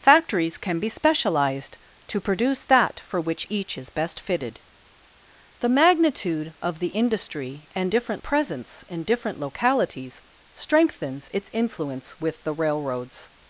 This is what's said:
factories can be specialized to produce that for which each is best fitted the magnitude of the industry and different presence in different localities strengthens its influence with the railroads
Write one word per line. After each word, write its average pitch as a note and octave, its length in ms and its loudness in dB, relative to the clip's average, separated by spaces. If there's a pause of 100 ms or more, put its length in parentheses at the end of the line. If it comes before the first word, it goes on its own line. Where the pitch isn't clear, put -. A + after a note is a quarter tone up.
factories G#3 560 4
can E3+ 220 -2
be G#3+ 100 -2
specialized D3+ 880 0 (300)
to G3+ 120 -2
produce A3+ 440 0
that B3 360 4
for - 220 -4
which E3 300 -2
each G#3 260 -4
is B2+ 140 -12
best - 280 -4
fitted C#3+ 400 -4 (1000)
the A#3+ 100 0
magnitude C4 880 4
of E3 200 -4
the F3+ 160 -4
industry D#3 800 -2
and F#3 180 0
different A3 340 0
presence B3 720 -4
in E3 160 -6
different A3 340 -2
localities C#3+ 840 -2 (300)
strengthens E3 840 0
its G3 200 -2
influence C#3+ 680 -4
with D#3+ 240 -4
the D#3 100 -2
railroads D3 800 -2 (180)